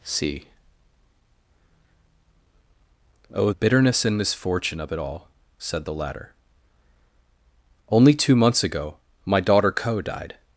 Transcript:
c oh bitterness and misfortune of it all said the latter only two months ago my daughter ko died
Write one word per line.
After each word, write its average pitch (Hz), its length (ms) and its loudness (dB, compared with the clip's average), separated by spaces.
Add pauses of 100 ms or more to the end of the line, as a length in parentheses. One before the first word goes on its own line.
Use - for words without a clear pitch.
c 69 440 -6 (2750)
oh 104 180 0
bitterness 123 560 2
and 107 120 0
misfortune 90 640 -4
of 76 120 -8
it 80 60 -6
all - 300 -10 (300)
said 80 260 -10
the 78 100 -8
latter 73 400 -10 (1600)
only 123 240 8
two 143 220 2
months 117 280 2
ago 76 320 -8 (300)
my 98 140 2
daughter 101 320 4
ko 117 280 -4
died - 360 -10 (220)